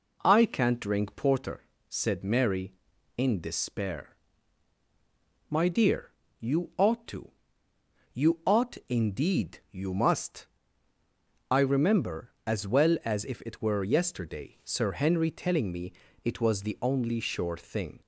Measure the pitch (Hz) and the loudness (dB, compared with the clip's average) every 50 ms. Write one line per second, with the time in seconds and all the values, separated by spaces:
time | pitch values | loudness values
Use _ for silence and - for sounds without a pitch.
0 | _ _ _ _ - 170 202 226 233 220 - - 127 120 120 120 - 101 104 101 | _ _ _ _ 4 6 6 6 6 4 2 0 2 2 2 0 0 0 0 0
1 | 104 101 _ - - 139 135 127 - - - - _ _ _ _ _ _ - - | 0 -2 _ 0 2 2 2 2 0 -6 -10 -10 _ _ _ _ _ _ -8 -4
2 | - 113 101 90 92 98 113 127 131 107 95 95 92 101 - _ _ _ _ _ | -2 -2 -2 -2 -2 0 0 2 2 2 0 -2 -4 -8 -12 _ _ _ _ _
3 | _ _ _ - 131 131 113 87 80 80 - - - - _ - 101 95 82 73 | _ _ _ -2 0 0 0 0 -2 -6 -6 -6 -8 -6 _ -4 -4 -4 -4 -6
4 | - - _ _ _ _ _ _ _ _ _ _ _ _ _ _ _ _ _ _ | -10 -14 _ _ _ _ _ _ _ _ _ _ _ _ _ _ _ _ _ _
5 | _ _ _ _ _ _ _ _ _ _ 147 156 170 180 175 233 226 165 92 - | _ _ _ _ _ _ _ _ _ _ -2 0 0 2 2 4 4 4 2 0
6 | - - _ _ _ _ _ _ 113 113 143 170 175 - _ - 117 113 117 - | -4 -16 _ _ _ _ _ _ -4 -2 -2 -2 -2 -4 _ 0 2 2 2 -2
7 | _ - - 90 - - _ _ _ _ _ _ _ _ _ _ _ _ _ _ | _ -12 -12 -12 -12 -14 _ _ _ _ _ _ _ _ _ _ _ _ _ _
8 | _ _ _ 127 143 160 165 - _ 175 202 226 254 247 - - _ _ 127 117 | _ _ _ 2 2 2 2 2 _ 2 4 4 2 0 -6 -18 _ _ 0 0
9 | 113 107 95 101 147 185 196 135 95 - - - _ _ - 92 95 95 92 95 | 0 0 0 0 0 0 2 0 -2 -4 -8 -20 _ _ -10 -6 -4 -4 0 2
10 | 113 160 180 - - - - - - _ _ _ _ _ _ _ _ _ _ _ | 2 2 2 0 -4 -12 -14 -18 -20 _ _ _ _ _ _ _ _ _ _ _
11 | _ _ _ _ _ _ _ _ _ _ 127 139 139 131 139 135 147 185 220 185 | _ _ _ _ _ _ _ _ _ _ 2 2 2 2 2 2 4 4 2 2
12 | 113 92 80 80 - - _ _ _ 110 113 104 101 98 110 135 151 165 170 - | 0 -2 -6 -8 -10 -14 _ _ _ -4 -4 -2 -2 0 2 2 4 4 2 0
13 | - 117 107 104 - 131 123 - - 117 - - - 107 104 101 98 98 123 165 | 0 -2 -2 -2 -2 -6 -8 -8 -8 -12 -8 -2 -2 0 0 0 0 2 0 0
14 | 180 - - - 90 78 82 76 71 - _ _ _ - - - 120 101 87 87 | 0 -2 -6 -8 -10 -8 -8 -10 -10 -12 _ _ _ -10 -4 -2 -2 -2 -2 0
15 | 139 160 175 165 160 165 160 - - 180 180 160 113 95 87 87 90 90 - - | 0 2 2 2 0 -2 -4 -4 -2 0 0 0 0 -2 -4 -4 -6 -8 -10 -16
16 | - - _ _ _ - - - 117 113 107 98 98 107 - _ - 127 139 131 | -20 -20 _ _ _ -4 -2 0 0 0 0 0 -2 -6 -6 _ -2 -2 0 0
17 | 120 117 120 117 - - - - 90 85 85 - - - - 107 92 73 - - | 0 -2 -2 -4 -4 -4 -4 -4 -2 -4 -4 -6 -10 -6 -6 -4 -4 -4 -10 -14
18 | _ | _